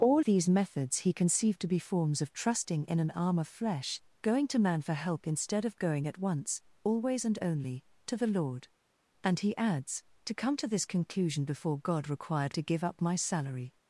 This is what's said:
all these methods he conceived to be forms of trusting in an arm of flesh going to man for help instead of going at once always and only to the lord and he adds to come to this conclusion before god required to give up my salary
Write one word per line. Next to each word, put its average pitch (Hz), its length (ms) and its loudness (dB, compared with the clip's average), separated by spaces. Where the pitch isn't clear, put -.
all 277 240 6
these 185 240 4
methods 180 500 0
he 185 140 2
conceived 190 480 2
to 185 60 -4
be 175 120 0
forms 160 420 0
of 147 120 -4
trusting 180 540 -2
in 165 120 0
an 160 120 2
arm 175 280 0
of 160 80 -2
flesh 185 540 -4
going 269 280 2
to 269 100 2
man 175 220 4
for 160 140 -2
help 156 300 -4
instead 202 380 -2
of 226 160 -6
going 151 300 0
at - 80 -10
once 185 440 -4
always 233 400 0
and 220 180 0
only 135 440 -2
to 240 100 -2
the 233 100 2
lord 147 400 0
and 185 160 2
he 202 160 0
adds 180 480 -2
to 226 100 -8
come 277 220 -2
to 285 100 -4
this 208 180 0
conclusion 165 600 0
before 147 340 -2
god 147 300 -2
required 143 480 -2
to 151 160 -4
give 165 140 0
up - 180 -4
my 170 140 2
salary 135 580 -4